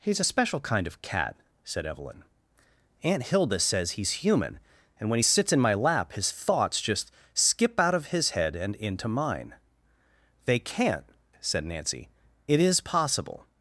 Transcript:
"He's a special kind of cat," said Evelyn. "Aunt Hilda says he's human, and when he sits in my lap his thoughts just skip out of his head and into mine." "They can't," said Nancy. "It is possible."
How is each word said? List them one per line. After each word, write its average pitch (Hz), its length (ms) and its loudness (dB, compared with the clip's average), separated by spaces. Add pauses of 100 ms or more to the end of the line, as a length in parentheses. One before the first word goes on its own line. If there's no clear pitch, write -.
"He's 208 180 0
a 185 60 2
special 226 360 0
kind 101 260 0
of - 160 -10
cat," - 340 -2 (260)
said - 220 -6
Evelyn. 71 400 -10 (800)
"Aunt 151 220 0
Hilda 127 360 2
says 90 320 0
he's - 320 -6
human, 120 340 2 (400)
and 107 120 -2
when 117 80 2
he 117 40 2
sits 196 320 2
in 147 60 6
my 113 160 6
lap 127 380 0
his - 180 -2
thoughts 135 500 0
just - 320 -4 (220)
skip - 460 2
out 180 160 4
of 156 120 -2
his 170 240 0
head 80 240 0
and 98 200 -4
into 104 320 -6
mine." 110 480 -4 (920)
"They 123 140 2
can't," 120 460 -2 (360)
said 80 240 -2
Nancy. 80 440 -8 (380)
"It 147 120 6
is 180 200 4
possible." - 680 -2 (140)